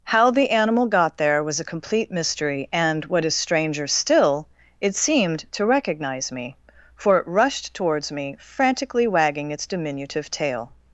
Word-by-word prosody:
How 230 Hz, +2 st, +5 dB
the 275 Hz, +1 st, +3 dB
animal 225 Hz, +2 st, +3 dB
got 175 Hz, -7 st, +2 dB
there 150 Hz, -1 st, +2 dB
was 155 Hz, 0 st, -2 dB
a -, -, -5 dB
complete 215 Hz, +8 st, -3 dB
mystery, 150 Hz, -5 st, -2 dB
and, 160 Hz, -3 st, +1 dB
what 170 Hz, -3 st, 0 dB
is 155 Hz, -, +1 dB
stranger 155 Hz, -3 st, 0 dB
still, 155 Hz, -, +3 dB, 0.3 s
it 200 Hz, -1 st, -1 dB
seemed 190 Hz, -, +1 dB
to 205 Hz, -, -2 dB
recognize 155 Hz, -, -1 dB
me, 125 Hz, +1 st, -9 dB, 0.4 s
for 200 Hz, -2 st, +4 dB
it -, -, -9 dB
rushed 225 Hz, +10 st, +1 dB
towards 155 Hz, -6 st, -2 dB
me, 140 Hz, -1 st, -8 dB
frantically 260 Hz, -3 st, 0 dB
wagging 150 Hz, -5 st, +1 dB
its 150 Hz, -, -6 dB
diminutive 150 Hz, -4 st, -6 dB
tail. -, -, -4 dB
165 Hz, 160 wpm, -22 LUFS, 150-220 Hz, 0.4 s, How